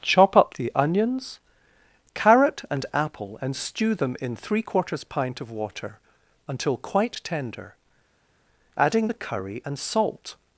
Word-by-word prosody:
Chop 190 +1 +6
up - - +7
the 120 -3 -4
onions, 215 - 0 0.8
carrot, 245 +7 +6
and 135 -2 -2
apple, 120 -8 -4
and 135 +1 -4
stew 220 - -1
them 135 -11 -2
in 125 -3 -5
three 210 - -2
quarters 180 -8 -2
pint 130 -3 -5
of 135 - -10
water 110 -3 -8 0.5
until 130 -1 -2
quite 205 - -2
tender, 140 - -7 1.0
adding 225 -1 +3
the 230 - -3
curry 95 - -7
and 140 -1 -7
salt. 220 - -2
145 Hz, 135 wpm, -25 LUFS, -, 1.0 s, up